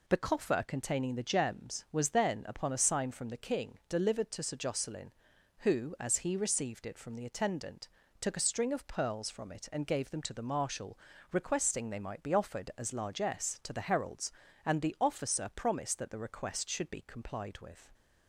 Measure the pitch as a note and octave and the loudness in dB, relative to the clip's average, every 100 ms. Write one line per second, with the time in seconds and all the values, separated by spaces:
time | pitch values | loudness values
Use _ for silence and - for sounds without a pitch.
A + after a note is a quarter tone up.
0 | _ F#3 - D4+ - F#2 - C3+ - C#3 | _ 4 4 0 4 2 2 -4 0 0
1 | C3 B2 A#2+ F#3+ C#3 - - - - D#3 | 2 -2 2 4 4 0 -8 -8 -2 0
2 | D3 A#3 G3 A2 - - C#3+ C3 - D3+ | 4 6 4 2 -6 -2 -2 4 4 4
3 | C3 - A#2+ A#2 - A3 A#2 - _ E3+ | 0 -2 -6 -6 -2 -2 -2 -10 _ 2
4 | G3 A3+ G#3+ - D#3 C3+ C3 A2+ - G2 | 4 2 0 -4 -6 -2 -2 -2 -4 -6
5 | F#2+ _ _ _ _ _ G#3+ C3+ C3 - | -12 _ _ _ _ _ 4 4 0 -6
6 | A#2+ - F3 F#3+ G#3 - C3 A2+ A#2 - | 0 0 2 0 2 0 0 -6 -10 -10
7 | - A#2 B2 - G#3 F3 - - - _ | -10 -8 -8 0 0 0 -6 -10 -16 _
8 | _ _ G3+ - - - A#3+ C#4+ - - | _ _ -2 2 0 2 0 0 -2 0
9 | B2+ G#2+ A2 - A2 F2 - D3+ D3 C#3+ | 0 0 -6 -8 -10 -10 -4 -4 2 0
10 | C3+ D#3 - A#2+ A#2+ C#3+ C#3 - G2+ - | 0 -4 -4 -6 -2 0 0 -2 -8 -10
11 | - - - F3+ - C#4+ - B2+ A2+ G2+ | -20 -20 -2 -2 2 2 4 0 -2 -4
12 | G2 G#2 C#3+ F#3+ G3 G#2 F#2 - A#2 B2 | -4 -6 4 4 4 -6 -6 -6 -4 -2
13 | G#2 G2 G3+ - - - - - - F3 | -2 0 -2 -2 -6 -6 -8 -6 2 2
14 | F2+ - - - - - - D#3 D#3 - | 2 -6 -8 -10 -20 -6 0 2 2 2
15 | C#4 - - - G2+ - A#3 D#3+ D#2+ - | 2 2 -2 0 -2 0 0 0 -2 -4
16 | - A2 A2 - G#2 - - - E3 - | -4 -4 -8 -4 -4 -4 -4 -4 -4 -6
17 | - A#2+ - A#2 G2+ - - F2 - - | -8 -12 -6 -6 -6 -8 -16 -16 -20 -20
18 | _ _ | _ _